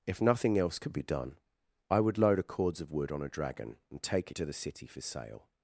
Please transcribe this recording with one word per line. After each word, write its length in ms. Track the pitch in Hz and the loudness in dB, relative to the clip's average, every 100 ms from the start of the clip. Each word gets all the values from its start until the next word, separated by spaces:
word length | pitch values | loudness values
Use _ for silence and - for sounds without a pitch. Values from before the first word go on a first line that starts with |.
| - | -6
If 120 | 95 | 2
nothing 380 | 117 120 117 101 | 4 4 4 4
else 220 | 87 - | 2 -2
could 140 | - | -6
be 100 | 73 | -6
done, 340 | 67 73 64 71 _ _ _ _ _ | -2 -2 -2 -10 _ _ _ _ _
I 100 | 101 | 4
would 180 | 110 107 | 4 6
load 220 | 107 95 | 6 6
a 40 | |
cords 380 | - - 92 82 | 0 0 0 0
of 100 | 76 | -4
wood 200 | 76 71 | -2 -2
on 100 | 73 | -4
a 80 | 69 | -4
dragon 480 | 78 69 65 57 57 _ | -4 -4 -4 -10 -12 _
and 100 | 71 | -12
take 300 | - 95 - | -2 -2 -2
it 60 | - | -6
to 100 | 76 | -6
the 80 | |
city 320 | - - - - | -6 -10 -10 -16
for 160 | - | -12
sale. 480 | - 67 55 53 _ _ | -10 -10 -12 -16 _ _